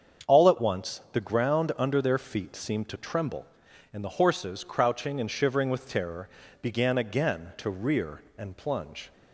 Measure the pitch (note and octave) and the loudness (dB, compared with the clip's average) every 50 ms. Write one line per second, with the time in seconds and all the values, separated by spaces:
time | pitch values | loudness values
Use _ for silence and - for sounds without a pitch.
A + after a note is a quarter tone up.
0 | _ _ _ _ - - C#3 D3 E3+ F#3 E3+ - A#2 G#2+ F#2 F#2 G2 - - - | _ _ _ _ 2 6 8 10 10 8 8 6 2 0 0 0 -4 -8 -12 -12
1 | - - - A#2+ G2 - G#2+ A#2 A#2+ C3+ D3+ D#3+ E3 D#3+ - - B2+ C#3 C#3 C#3 | -16 -4 -4 -4 -2 2 0 2 2 2 2 2 0 0 0 0 0 2 2 2
2 | C3 C3 B2+ C3 - - - G#2+ F2+ - - - - - G#2+ G#2+ G#2+ - - - | 2 2 2 2 -2 -4 -4 -4 -4 -4 -12 -12 -6 -4 -2 -4 -4 -6 -10 -12
3 | - - - E3 E3 B2+ - C#2 - - _ _ _ - - - - _ - G#2 | -10 -4 -2 -2 -2 -2 -6 -8 -10 -14 _ _ _ -20 -20 -20 -20 _ -12 -8
4 | G2+ F#2+ - - F3+ F3+ D#3 - - F#2+ F#2 G2 - - - - B2 A#2+ A#2+ - | -8 -8 2 4 4 4 4 2 -6 -8 -8 -10 -12 -6 0 2 2 2 2 -2
5 | - C#3+ C#3+ C#3 A#2 G#2+ - - C#3+ C#3 B2 C#3 C3+ C3 B2+ B2 - - - A2 | -6 -6 -4 -4 -4 -6 -2 0 0 2 2 0 0 0 -2 -4 -6 -4 -4 -4
6 | F2+ E2+ E2 F2 F#2+ - - - - - - _ - B2 G2+ A2+ B2 B2+ B2+ C3 | -4 -2 -8 -10 -12 -14 -18 -20 -20 -20 -18 _ -8 -4 0 0 2 2 2 0
7 | A#2 G#2+ G2 C#3 D#3 D#3 F#2+ D#2+ E2 F2 - - - A2 F#2+ F#2 G#2 C#3 D#3 B2 | -2 -2 -2 0 0 0 -2 -4 -8 -14 -16 -6 -6 -6 -4 -2 -2 0 0 0
8 | F2 D2+ D2 - - - _ - G#2+ F#2+ F#2 - - D3 C#3 G#2 D#2 D2 D#2 - | -2 -4 -10 -14 -18 -20 _ -12 -12 -12 -12 -10 -6 -4 -4 -4 -6 -10 -14 -16
9 | - - - - - _ | -18 -18 -20 -20 -20 _